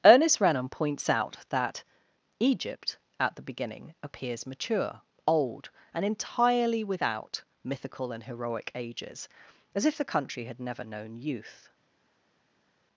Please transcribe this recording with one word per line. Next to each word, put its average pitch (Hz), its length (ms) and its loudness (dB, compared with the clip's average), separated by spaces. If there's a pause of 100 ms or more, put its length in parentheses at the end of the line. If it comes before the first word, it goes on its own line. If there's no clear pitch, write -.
Ernest 269 380 10
Renan 139 280 4
points 147 400 -2
out 113 280 0 (120)
that 123 340 -2 (560)
"Egypt - 580 -2 (220)
at 131 160 0
the - 80 -12
beginning 127 580 -8
appears 123 460 -8
mature, 131 540 -4 (260)
old, 143 420 0 (240)
and 170 100 -2
entirely 233 800 0
without 156 600 -4 (200)
mythical 131 480 -6
and 113 120 -8
heroic 117 500 -6
ages, - 560 -10 (460)
as 202 100 0
if 294 120 2
the 294 80 -2
country 135 400 -4
had 120 140 -10
never 123 240 -6
known 110 300 -10
youth. 120 560 -8 (1300)